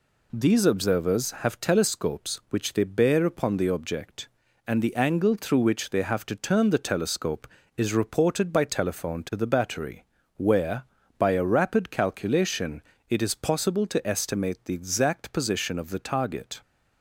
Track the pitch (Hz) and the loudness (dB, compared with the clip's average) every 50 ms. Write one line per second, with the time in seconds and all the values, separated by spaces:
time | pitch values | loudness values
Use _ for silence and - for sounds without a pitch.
0 | _ _ _ _ _ _ - 117 113 156 220 240 202 170 110 95 92 101 92 90 | _ _ _ _ _ _ -6 2 4 4 4 6 6 4 2 4 2 2 2 4
1 | 82 90 92 117 131 - - - - 120 - _ - - 175 214 208 - - _ | 4 2 2 2 0 -4 -8 -2 -2 -2 -2 _ 0 4 4 4 4 2 0 _
2 | - - 73 - _ - - - _ _ - 104 - - - 104 101 95 98 110 | -2 -2 -2 -4 _ -10 -10 -10 _ _ -4 -2 -2 -2 0 0 0 0 2 4
3 | 117 131 147 160 165 170 165 - - 110 101 95 92 92 90 82 80 - 87 78 | 4 4 4 4 2 0 -2 -2 -2 0 2 2 2 2 0 0 -2 -6 -6 -6
4 | 76 - _ - - _ _ _ _ _ _ _ _ - 113 113 107 113 - 117 | -8 -12 _ -18 -20 _ _ _ _ _ _ _ _ -2 0 0 0 0 0 0
5 | 127 147 165 170 180 214 226 - - - 151 131 117 113 110 - - - - 95 | 0 2 2 2 2 2 0 0 0 2 2 4 4 4 2 0 -4 -2 -2 -2
6 | 92 95 113 107 - - 107 - - - 185 214 226 214 170 - - - 98 85 | 0 0 -2 -4 -4 -8 -8 -8 -2 0 2 2 4 2 2 0 0 -2 -2 -2
7 | 82 - - - - 82 78 - - - - _ _ _ _ - 113 104 104 113 | -2 -4 -6 -4 -4 -4 -4 -4 -10 -20 -20 _ _ _ _ -4 -2 0 2 0
8 | 110 - - - 160 175 - - 196 175 165 160 147 - - - 92 87 85 - | 0 0 2 2 2 2 2 0 -2 0 2 0 0 0 -2 -2 -2 -2 -4 -6
9 | - 85 82 85 82 - - 101 113 117 131 127 113 - - 85 78 67 57 - | -6 -6 -6 -6 -6 -8 -4 -4 0 0 2 0 0 -2 -4 -8 -8 -8 -10 -14
10 | _ _ _ _ _ _ _ - 95 104 107 98 82 80 101 127 - _ _ _ | _ _ _ _ _ _ _ -2 2 4 4 4 2 0 -4 -6 -8 _ _ _
11 | _ _ _ _ 107 98 95 92 90 92 107 143 180 - - 220 185 - - - | _ _ _ _ 2 2 4 2 2 2 2 2 2 2 0 -2 -2 -2 -2 0
12 | 104 95 - - - 98 131 170 185 - - - 95 80 76 73 _ _ _ _ | 0 0 -2 -4 -4 0 0 0 0 -2 -2 -4 -4 -6 -6 -10 _ _ _ _
13 | _ _ 120 110 113 104 - _ - - 156 151 - 196 175 202 214 202 - 120 | _ _ -2 -2 0 -2 -4 _ -2 -2 -2 0 0 -2 0 -2 -2 -2 -2 -4
14 | - 104 104 - - - 107 101 95 92 90 _ _ - 92 85 87 92 90 104 | -2 -2 -4 -4 -4 -4 -2 -2 -2 -2 -4 _ _ -6 -6 -6 -6 -6 -2 0
15 | 131 143 170 _ - - - 165 135 107 95 - - - 87 87 82 82 95 95 | 0 0 0 _ -12 -8 -6 -4 -2 -2 -2 -2 -2 -4 -4 -6 -6 -6 -8 -8
16 | _ - 139 131 131 104 80 65 - _ - - _ _ _ _ _ _ _ _ | _ -4 -2 -2 -2 -2 -6 -8 -10 _ -16 -16 _ _ _ _ _ _ _ _